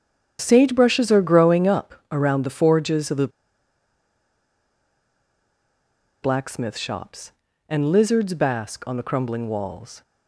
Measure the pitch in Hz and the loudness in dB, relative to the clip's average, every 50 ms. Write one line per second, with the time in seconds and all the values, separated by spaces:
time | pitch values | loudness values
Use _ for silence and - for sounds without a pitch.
0 | _ _ _ _ _ _ _ - - - 240 247 277 269 254 254 240 240 - - | _ _ _ _ _ _ _ -12 0 4 6 6 6 4 4 2 2 2 2 0
1 | 247 202 220 202 185 160 170 170 165 170 175 175 180 190 202 147 - _ - _ | 2 4 4 2 4 4 4 6 6 6 4 2 2 2 0 0 -4 _ -20 _
2 | _ _ 160 143 143 143 139 139 131 139 - - 170 160 160 160 147 - 160 156 | _ _ -4 -2 0 0 0 0 -2 -6 -2 0 2 2 2 2 0 -2 -4 -4
3 | 151 - 147 135 139 127 _ _ _ _ _ _ _ _ _ _ _ _ _ _ | -2 -4 -2 -2 -2 -4 _ _ _ _ _ _ _ _ _ _ _ _ _ _
4 | _ _ _ _ _ _ _ _ _ _ _ _ _ _ _ _ _ _ _ _ | _ _ _ _ _ _ _ _ _ _ _ _ _ _ _ _ _ _ _ _
5 | _ _ _ _ _ _ _ _ _ _ _ _ _ _ _ _ _ _ _ _ | _ _ _ _ _ _ _ _ _ _ _ _ _ _ _ _ _ _ _ _
6 | _ _ _ _ - 131 131 135 135 - - - 123 107 - - - - 110 90 | _ _ _ _ -4 -2 -2 -2 -4 -8 -10 -8 -8 -8 -8 -10 -10 -8 -8 -10
7 | 90 - - - - - _ _ _ _ _ _ _ _ 156 147 147 147 170 208 | -10 -14 -18 -20 -20 -20 _ _ _ _ _ _ _ _ -4 -2 -2 2 2 2
8 | 220 208 233 226 220 185 185 143 147 135 123 113 107 - - - - 123 127 123 | 2 2 0 -2 -2 -4 -4 -2 -2 -2 -2 -4 -8 -10 -14 -14 -10 -8 -8 -8
9 | 120 - 147 131 131 117 117 117 117 110 110 104 101 95 80 - - - - - | -6 -4 -4 -4 -4 -4 -6 -6 -6 -6 -6 -6 -6 -6 -10 -12 -16 -20 -20 -20
10 | _ _ _ _ _ | _ _ _ _ _